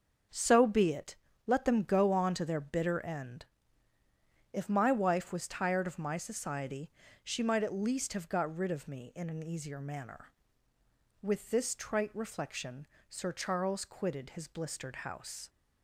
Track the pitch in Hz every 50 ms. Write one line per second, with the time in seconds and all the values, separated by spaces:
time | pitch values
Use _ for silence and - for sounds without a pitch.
0 | _ _ _ _ _ _ - - - - 233 233 254 220 208 220 196 165 139 143
1 | - - - _ _ _ _ _ _ - 240 269 - - 240 226 175 - 196 190
2 | 202 196 190 185 185 185 180 - 170 147 165 151 143 139 - 170 160 175 175 -
3 | - 170 165 147 131 123 120 156 - _ _ _ _ _ _ _ _ _ _ _
4 | _ _ _ _ _ _ _ _ _ _ - 196 180 - 202 202 208 254 269 220
5 | 190 185 170 180 - - - 175 - - - - 190 180 185 185 185 180 - -
6 | 156 147 156 170 - - 220 - - 175 143 139 139 131 139 135 156 - _ _
7 | - - - _ _ - - - 226 226 220 220 208 - - 196 208 233 262 269
8 | - - - 202 165 - - 180 160 151 160 165 190 185 175 143 - 156 139 127
9 | 120 123 _ 170 175 165 160 160 156 160 170 165 143 151 143 139 139 143 147 143
10 | 127 110 - - - - _ _ _ _ _ _ _ _ _ _ _ _ _ _
11 | _ _ _ _ - 196 208 - - - - 240 247 - - - - - - 214
12 | 208 208 - 202 220 - - - 151 - - - - 131 123 135 147 _ _ _
13 | _ _ - - - 180 170 - - - 185 180 185 190 196 196 - _ - -
14 | 208 185 139 139 127 135 - 170 156 - _ 165 165 156 - - - 131 123 -
15 | - - 92 - - - - - - - _ _ _ _ _ _